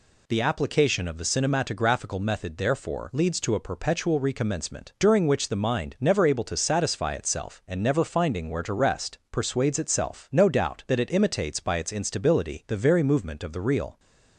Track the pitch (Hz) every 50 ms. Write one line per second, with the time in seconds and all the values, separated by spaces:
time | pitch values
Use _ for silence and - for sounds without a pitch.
0 | _ _ _ _ _ _ 117 110 113 143 160 - 147 127 - 156 151 127 - -
1 | 90 87 80 82 82 - - 135 135 135 139 135 127 - 113 98 113 113 123 120
2 | - 101 101 92 98 107 107 - - 87 78 85 92 113 135 - - 85 73 60
3 | 57 69 - 135 175 185 165 - - - 110 92 - - 92 - - 147 165 -
4 | - 175 160 143 127 139 127 - 117 107 101 82 - - - - - - _ _
5 | - 208 220 214 175 147 143 139 - - 110 101 104 113 123 104 80 71 - _
6 | 123 156 202 208 180 151 135 123 110 - 87 - - - 151 175 170 123 - -
7 | 82 76 73 - - - - 78 - 50 - - _ - 92 92 104 127 139 160
8 | 156 - - 170 175 160 110 90 80 80 82 82 87 - 101 104 135 120 80 -
9 | - - - _ _ _ - 127 113 - - 123 131 147 143 - 151 - - -
10 | 80 65 - - - _ - 151 202 190 120 117 87 73 64 - - - 131 120
11 | 120 - 165 190 208 190 - - 85 76 - - _ - 87 85 82 - 104 104
12 | 95 - - 107 98 147 170 127 82 76 67 - _ - 110 98 110 143 175 175
13 | 151 135 147 135 95 80 73 73 - 80 78 90 90 123 143 110 71 57 - _
14 | _ _ _ _ _ _ _